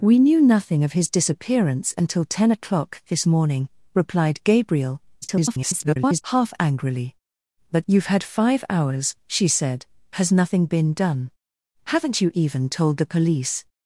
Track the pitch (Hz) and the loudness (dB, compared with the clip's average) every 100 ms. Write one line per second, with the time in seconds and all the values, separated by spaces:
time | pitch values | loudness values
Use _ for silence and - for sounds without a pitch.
0 | 208 247 269 320 269 214 - 156 147 180 | 6 6 6 6 6 4 2 0 0 0
1 | 170 185 165 156 - 254 170 131 - - | 0 0 0 -4 -2 0 0 0 -4 -2
2 | 170 175 160 - 226 226 - 180 135 - | -2 -2 -4 0 2 0 -2 -4 -4 -12
3 | _ 165 170 165 156 135 135 - - 196 | _ -2 2 2 2 -2 -6 -10 -4 -2
4 | 160 180 156 147 - 226 226 151 131 139 | 0 0 0 0 2 2 2 -2 -2 -8
5 | _ - - 185 165 131 131 - 147 147 | _ -20 -4 -2 -2 -4 -6 -4 -2 0
6 | 269 - - 254 233 - 165 135 135 123 | 0 -2 -2 -2 -2 -2 -2 -2 -4 -4
7 | 123 _ _ _ _ _ _ 165 - 196 | -8 _ _ _ _ _ _ -4 2 0
8 | - 196 - - 226 262 - 180 139 135 | 2 -2 -2 -2 0 0 -2 -2 -2 -2
9 | 139 - _ - 175 - 143 127 - - | -6 -10 _ -2 0 0 -2 -4 -10 -20
10 | _ - 175 185 180 185 165 170 156 156 | _ -4 2 2 2 0 0 0 0 0
11 | 185 135 127 _ _ _ _ _ - 320 | -2 -4 -8 _ _ _ _ _ -4 -2
12 | 311 220 175 175 156 135 131 - 156 143 | -2 0 0 0 -2 -2 -4 0 0 0
13 | 156 170 165 156 127 - _ _ | -2 0 0 0 -4 -8 _ _